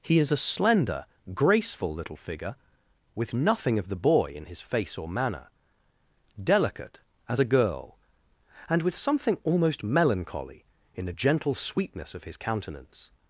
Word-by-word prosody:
He 165 -1 +4
is 150 -2 +2
a 150 - +3
slender 195 - +4 0.3
graceful 200 - +2
little 80 0 -9
figure, - - -9 0.6
with 115 +1 -4
nothing 135 - +1
of 95 -2 -4
the 100 - -4
boy 80 -5 +3
in 75 +1 -12
his 90 0 -11
face - - -3
or 80 - -8
manner; 100 - -4 0.9
delicate - - +1 0.3
as 120 +3 +1
a 135 - +5
girl, 120 -7 +1 0.7
and 165 0 +2
with 180 0 0
something 280 - +1
almost 160 -4 +1
melancholy 115 - 0 0.3
in 90 - -7
the 90 - -5
gentle 140 - +1
sweetness 125 - -4
of - - -12
his - - -10
countenance. 100 -10 -7
130 Hz, 150 wpm, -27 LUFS, -, 0.9 s, a